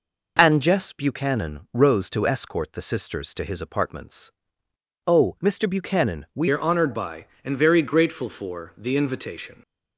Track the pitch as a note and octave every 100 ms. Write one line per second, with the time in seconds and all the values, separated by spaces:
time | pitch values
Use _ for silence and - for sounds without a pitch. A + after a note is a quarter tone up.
0 | _ _ _ - E3 D3+ C#3+ F#3+ - -
1 | C#3 - C#3 B2+ D#2+ D2 - A#2 C#3+ A2
2 | F#2 G#2+ G#2 C3 - E2+ D#2 - - A#2
3 | - D2+ C#2+ - E2 F2 E2+ G#2+ F2 D2
4 | B1 - - _ _ _ _ _ _ _
5 | - E3+ G#2+ - F#3 - G#3 F#3+ - F#3+
6 | B2 D#2 D2 - C#3+ C#3+ D#3+ E3+ D3+ A2
7 | F2+ E2 - _ C3 C3+ D#3 E3+ C#3 D#3
8 | E3 - A#2 - F#2+ F2 E2 - A2+ C#3
9 | C#3+ B2+ G#2+ E2 - - _ _ _